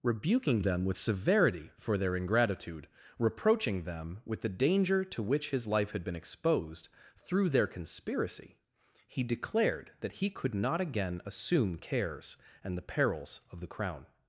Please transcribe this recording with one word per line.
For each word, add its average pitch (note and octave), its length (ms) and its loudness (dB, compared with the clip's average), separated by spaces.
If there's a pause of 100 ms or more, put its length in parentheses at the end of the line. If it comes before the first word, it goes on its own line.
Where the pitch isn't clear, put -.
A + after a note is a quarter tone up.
Rebuking B2+ 600 2
them F2+ 200 2
with F#2+ 140 0
severity A2 800 2
for G#2 220 0
their F#2 180 0
ingratitude, F2+ 720 0 (300)
reproaching A2+ 680 2
them E2+ 420 -6
with A2 160 -4
the A2 80 0
danger F#3 540 2
to F#3 180 -6
which C3 280 -2
his A#2+ 180 -2
life G#2+ 240 2
had F#2 140 -4
been F2+ 100 -4
exposed E2+ 720 -2 (300)
through F#3+ 320 2
their B2 180 4
conspiracy, - 920 -6 (460)
he - 180 -4
declared A#2+ 760 0
that - 140 -4
he G3+ 160 -2
could B2+ 240 -4
not A#2+ 260 0
again G2+ 460 -2
assume G#2 520 0
cares F2 600 -4 (260)
and F#2 140 -4
the F2+ 40 -4
perils F2+ 600 -2 (100)
of F2 80 -12
the F2 80 -8
crown. E2+ 380 -6 (220)